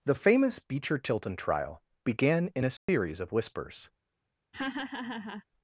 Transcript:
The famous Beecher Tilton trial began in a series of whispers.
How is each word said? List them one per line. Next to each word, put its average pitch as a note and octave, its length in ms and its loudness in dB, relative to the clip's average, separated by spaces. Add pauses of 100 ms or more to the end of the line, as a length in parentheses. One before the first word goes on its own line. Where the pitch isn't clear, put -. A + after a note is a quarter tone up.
The C#3 120 4
famous B3 420 4
Beecher C#3+ 400 -2
Tilton G#2 380 -2
trial D2+ 480 -2 (220)
began D3+ 500 2
in B2+ 100 0
a C3 80 2
series F#2 480 -2
of F#2 140 -6
whispers. - 560 -4 (1700)